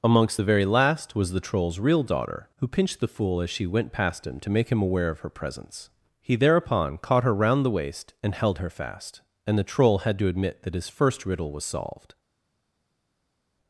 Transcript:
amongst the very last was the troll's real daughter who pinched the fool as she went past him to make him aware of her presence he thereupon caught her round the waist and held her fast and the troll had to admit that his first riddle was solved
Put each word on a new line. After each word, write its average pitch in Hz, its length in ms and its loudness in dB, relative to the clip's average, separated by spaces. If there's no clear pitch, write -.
amongst 113 380 4
the 101 80 0
very 101 220 4
last 135 480 2
was 95 160 0
the 92 100 -2
troll's 87 380 -2
real 147 240 2
daughter 62 540 -4
who 131 100 -2
pinched - 320 -2
the 117 80 -2
fool 92 340 -2
as 85 80 -2
she - 160 -4
went 101 280 -2
past 90 340 -2
him 65 140 -8
to 101 100 -6
make 110 200 2
him 110 120 2
aware 90 260 2
of 78 120 -6
her 78 100 -10
presence - 580 -12
he 127 140 0
thereupon 113 640 2
caught 127 240 2
her 120 100 2
round 117 320 2
the 127 60 2
waist 73 420 -6
and 101 120 -2
held 101 240 0
her 87 100 -6
fast - 520 -12
and 107 100 2
the 101 60 2
troll 110 360 4
had 101 200 -2
to 101 80 2
admit 92 360 -2
that 85 120 -6
his 87 140 -6
first - 360 0
riddle 85 260 -4
was 73 140 -8
solved - 520 -10